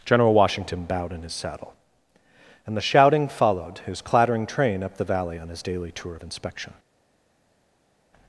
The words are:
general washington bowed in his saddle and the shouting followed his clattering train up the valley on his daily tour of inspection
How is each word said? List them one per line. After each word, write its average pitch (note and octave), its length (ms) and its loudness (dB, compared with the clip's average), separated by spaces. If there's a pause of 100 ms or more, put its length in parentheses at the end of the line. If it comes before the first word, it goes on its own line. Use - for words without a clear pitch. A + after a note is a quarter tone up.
general A#2+ 280 4
washington F#2+ 520 2
bowed F2 280 -6
in E2 80 -10
his E2 120 -12
saddle - 420 -12 (880)
and G#2+ 100 -6
the G#2 60 -2
shouting C#3+ 460 6
followed F#2 580 0
his F#2 160 -8
clattering A#2 460 2
train G#2+ 340 -2
up F#2+ 160 -8
the G2 80 -2
valley F2+ 320 -2
on E2 120 -12
his E2+ 120 -12
daily F2+ 320 -6
tour E2+ 240 -12
of E2 80 -16
inspection - 520 -12 (1500)